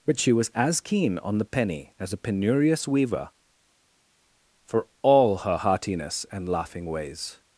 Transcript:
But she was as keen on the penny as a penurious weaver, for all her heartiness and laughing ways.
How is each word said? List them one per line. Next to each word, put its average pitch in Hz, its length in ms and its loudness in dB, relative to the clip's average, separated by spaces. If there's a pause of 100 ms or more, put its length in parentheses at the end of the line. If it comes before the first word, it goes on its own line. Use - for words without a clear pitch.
But 151 140 0
she 127 140 4
was 113 220 2
as 143 260 2
keen 160 380 0
on 104 180 -4
the 107 80 0
penny 95 540 -4
as 95 120 -6
a 98 60 -6
penurious 127 720 0
weaver, 127 420 0 (1400)
for - 220 -2 (140)
all 131 360 6
her 90 180 -2
heartiness 92 760 -2
and 90 160 -8
laughing 87 380 -4
ways. 78 520 -8 (200)